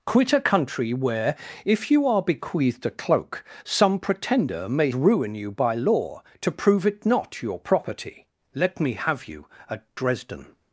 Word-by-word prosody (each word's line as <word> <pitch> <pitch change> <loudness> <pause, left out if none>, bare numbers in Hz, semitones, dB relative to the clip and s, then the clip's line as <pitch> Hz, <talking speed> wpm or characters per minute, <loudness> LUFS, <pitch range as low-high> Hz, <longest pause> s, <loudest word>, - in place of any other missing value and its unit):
Quit 260 +4 +3
a 285 - +5
country 135 - +1
where, 130 +2 -1 0.3
if 215 +5 0
you 295 -1 +5
are 215 -6 +3
bequeathed 150 -7 -2
a - - -1
cloak, - - -1 0.2
some 195 -2 +3
pretender 200 - -1
may 140 0 +2
ruin 130 - +2
you 105 -1 -8
by 115 +3 0
law 115 - 0 0.2
to - - 0
prove 200 -1 +2
it 210 +1 -1
not 245 +3 0
your - - -5
property. - - -3 0.3
Let 185 0 -1
me 135 -7 0
have 100 - -3
you 75 -1 -14 0.2
at - - -8
Dresden." 125 -2 -4
170 Hz, 160 wpm, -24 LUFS, -, 0.3 s, a